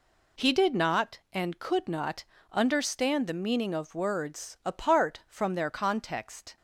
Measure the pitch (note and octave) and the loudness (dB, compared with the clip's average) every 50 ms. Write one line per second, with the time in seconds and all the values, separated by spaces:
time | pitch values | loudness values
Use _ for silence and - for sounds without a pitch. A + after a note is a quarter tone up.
0 | _ _ _ _ _ _ _ - - C4+ C4+ F#4 F#4+ F4+ C4+ F3+ E3 D#3+ E3 G3+ | _ _ _ _ _ _ _ 2 2 4 6 6 4 4 4 2 2 4 4 2
1 | A3+ - - - _ _ - F#3+ F3+ F3 F3 _ - - F4+ F#4 F#4 - E3+ D#3 | 0 -2 -8 -20 _ _ -4 -4 -2 -2 -4 _ -2 0 0 0 0 -2 -4 -4
2 | D3 D3 D#3+ - - _ _ - _ _ - G3+ A3+ B3+ D4+ D4 C4 - - - | -4 -6 -6 -8 -14 _ _ -20 _ _ 0 2 2 4 2 2 0 -2 -2 0
3 | B3+ C4 D4 D4 B3 E3+ E3 F3 F#3+ G#3+ A#3+ A#3+ A3+ G3+ F3 D#3 D#3 - - D#3+ | 0 0 2 0 0 -2 -4 -4 -2 0 0 0 0 0 -2 -4 -4 -4 -4 -2
4 | F#3 G3+ G#3 F3+ D3+ D3 D3+ - - - - _ _ F#3+ - - - D4 E4 D#4 | -2 0 0 -2 -4 -6 -8 -12 -14 -16 -16 _ _ -8 -8 -2 2 4 4 4
5 | G3+ D#3 - - _ _ - - G#3+ F#3+ F#3 F3 D#3+ D3+ - - G#3 G3 G#3 A3 | 4 2 -2 -12 _ _ -6 -4 -2 -2 0 0 -2 -4 -2 -2 -2 0 0 -2
6 | - - E3 A2+ A2 - - - _ - - _ | -4 -6 -6 -8 -8 -10 -18 -18 _ -20 -20 _